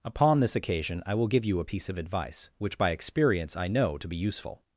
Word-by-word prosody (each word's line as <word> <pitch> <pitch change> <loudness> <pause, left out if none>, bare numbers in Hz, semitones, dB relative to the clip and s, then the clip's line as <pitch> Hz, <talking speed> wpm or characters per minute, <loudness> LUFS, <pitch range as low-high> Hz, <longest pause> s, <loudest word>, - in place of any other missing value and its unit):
Upon 145 +6 +4
this 120 -5 +4
occasion 85 0 -2
I 100 - -3
will 115 +2 +2
give 120 +2 +2
you 100 -5 0
a - - -4
piece 95 +4 -2
of 95 -1 -6
advice, 85 -3 -4
which 100 -2 -5
by 95 -4 +3
experience 90 - +1
I 90 -1 -3
know 105 - +1
to - - -10
be 85 0 -7
useful. 100 +4 -5
95 Hz, 240 wpm, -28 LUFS, 85-110 Hz, -, Upon